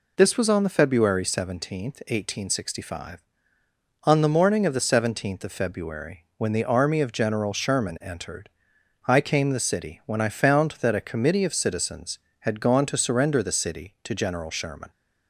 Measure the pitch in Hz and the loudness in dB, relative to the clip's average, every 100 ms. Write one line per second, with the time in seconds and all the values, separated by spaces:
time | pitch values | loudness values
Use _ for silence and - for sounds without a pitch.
0 | _ - 190 - 220 208 202 - 143 127 | _ 4 4 4 2 2 2 2 4 6
1 | 104 92 90 - 92 90 - 92 110 - | 4 2 -2 -4 -4 -6 -8 -8 -8 -10
2 | - 110 95 - 95 - 101 - - 78 | -6 -4 -4 -8 -6 -6 -6 -10 -8 -10
3 | 73 90 _ _ _ _ _ _ _ _ | -10 -16 _ _ _ _ _ _ _ _
4 | - 156 151 160 190 214 190 131 - 123 | 4 6 6 4 4 4 0 0 2 2
5 | 117 107 104 92 101 - 92 92 82 78 | 2 -4 -6 -6 -10 -4 -4 -4 -8 -8
6 | 78 95 _ _ 110 110 113 123 143 156 | -10 -14 _ _ -2 0 2 2 4 2
7 | 131 - 110 110 104 101 - 135 95 82 | -2 0 0 0 -2 -2 0 0 -2 -6
8 | 95 87 - 85 - _ _ _ _ _ | -10 -10 -12 -14 -16 _ _ _ _ _
9 | - 131 - 147 139 127 - 90 80 82 | 2 2 4 0 0 -2 -2 -4 -6 -14
10 | - 110 107 - 139 143 156 - 120 104 | -6 -2 -2 2 4 4 2 0 0 0
11 | - 117 131 196 185 - 110 90 - 80 | -4 -2 0 0 -2 -2 -2 -2 -6 -8
12 | - - _ _ - 107 120 127 143 135 | -12 -14 _ _ -6 0 2 4 2 0
13 | - 120 151 143 95 - - 78 80 _ | 2 2 2 0 0 -4 -4 -8 -14 _
14 | - 98 101 87 80 - 87 73 - _ | -8 -4 -2 -4 -8 -8 -10 -12 -18 _
15 | _ _ | _ _